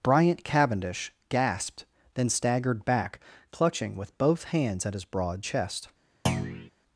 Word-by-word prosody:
Bryant 165 +7 +6
Cavendish 110 -12 +1 0.2
gasped, - - 0 0.3
then 125 -2 +1
staggered 120 -1 +2
back, 125 -3 0 0.3
clutching 165 -11 +1
with 100 +1 -10
both 155 +5 +3
hands 115 - 0
at 105 -1 -3
his 95 -3 -7
broad 90 0 -3
chest. 110 - -3
120 Hz, 120 wpm, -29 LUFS, 100-145 Hz, 0.3 s, Bryant